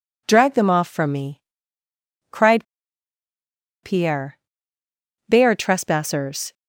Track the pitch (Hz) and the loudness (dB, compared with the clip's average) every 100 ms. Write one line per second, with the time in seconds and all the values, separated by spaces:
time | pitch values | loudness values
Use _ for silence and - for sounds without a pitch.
0 | _ _ - 220 269 262 202 180 170 - | _ _ 2 4 4 2 2 0 -2 -4
1 | 151 139 139 143 _ _ _ _ _ _ | -4 -4 -8 -12 _ _ _ _ _ _
2 | _ _ _ - 220 226 _ _ _ _ | _ _ _ 0 2 2 _ _ _ _
3 | _ _ _ _ _ _ _ _ - 190 | _ _ _ _ _ _ _ _ -6 -2
4 | 170 143 135 _ _ _ _ _ _ _ | 0 -2 -6 _ _ _ _ _ _ _
5 | _ _ _ 226 254 202 - 185 - 156 | _ _ _ 2 4 0 -2 -4 -2 -4
6 | 151 151 139 147 - _ | -4 -6 -6 -10 -12 _